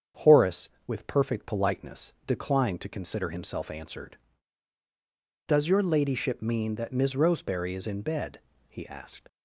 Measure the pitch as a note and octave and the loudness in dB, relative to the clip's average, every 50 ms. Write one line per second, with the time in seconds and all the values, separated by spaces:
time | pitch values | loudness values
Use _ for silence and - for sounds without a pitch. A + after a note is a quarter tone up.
0 | _ _ _ - - D#3 D3+ C3+ G#2 F#2 - - - - _ _ _ - A2+ G2+ | _ _ _ 4 8 10 10 10 8 4 2 -2 -4 -6 _ _ _ -8 -8 -8
1 | - - - C#3+ C3+ - B2+ - _ - A2 G2 G2 G2 G2 - - C#2+ - - | -8 -2 0 0 2 2 -2 -6 _ -6 -2 0 2 0 0 -2 -8 -10 -8 -8
2 | - - _ _ _ - B2 - - - C#3+ C3+ B2+ G#2+ F2+ F2+ - G#2 - G#2 | -8 -8 _ _ _ -4 -4 -4 0 0 2 2 2 2 0 -4 -8 -8 -8 -8
3 | F2 - - G#2+ F#2 E2+ D#2+ F2 E2 - - E2 D#2+ - D#2 D#2 D#2+ D#2 - C#2 | -6 -4 -4 -4 -4 -4 -4 -6 -6 -4 -4 -4 -6 -6 -8 -10 -8 -8 -10 -10
4 | C2+ - - _ _ _ _ _ _ _ _ _ _ _ _ _ _ _ _ _ | -10 -14 -18 _ _ _ _ _ _ _ _ _ _ _ _ _ _ _ _ _
5 | _ _ _ _ _ _ _ _ _ - D3 D3 D3 D#3+ F#3+ G3+ G3 F3+ D#3 D3+ | _ _ _ _ _ _ _ _ _ 0 2 2 4 2 2 2 2 2 2 2
6 | D3 C#3 C3+ - - C3 A#2+ - G#2+ A2+ A#2 A2+ A2 A2 A2 A2 A#2 - B2+ B2+ | 2 0 -2 -2 -2 -4 -4 -2 -2 -2 -2 -2 -2 -2 -4 -4 -6 -4 0 0
7 | C3+ C3+ C3+ C3 D3+ F3 F3 D#3+ - - F#2 F2 F2+ F#2 F#2 F#2 F#2 A2 G2 G2+ | 0 0 2 2 2 2 2 0 -2 -2 -4 -2 -2 -4 -4 -4 -4 -4 -4 -4
8 | G2+ D#3 D#3+ D3 F#2 D2 - - _ _ _ _ _ _ _ - E2+ - C#2+ C#2 | -4 -4 -4 -4 -6 -6 -10 -16 _ _ _ _ _ _ _ -12 -12 -10 -12 -14
9 | - - - - _ - _ _ | -14 -16 -20 -20 _ -20 _ _